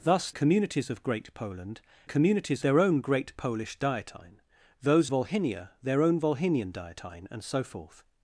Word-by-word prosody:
Thus 175 +2 +2
communities 150 - +1
of 115 - -7
Great 120 -5 -4
Poland 100 -1 -11 0.2
communities 150 - +1
their 140 +2 +4
own 175 -6 +5
Great 135 +1 -1
Polish 115 -4 -5
"Dietine," 140 -1 -5 0.4
those 150 0 +4
Volhynia 135 - -2
their 135 +3 +1
own 165 +1 +4
Volhynian 150 - 0
"Dietine," 90 0 -13
and 110 -4 -12
so 135 +5 -2
forth. 100 -10 -15
135 Hz, 145 wpm, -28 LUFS, 110-160 Hz, 0.4 s, own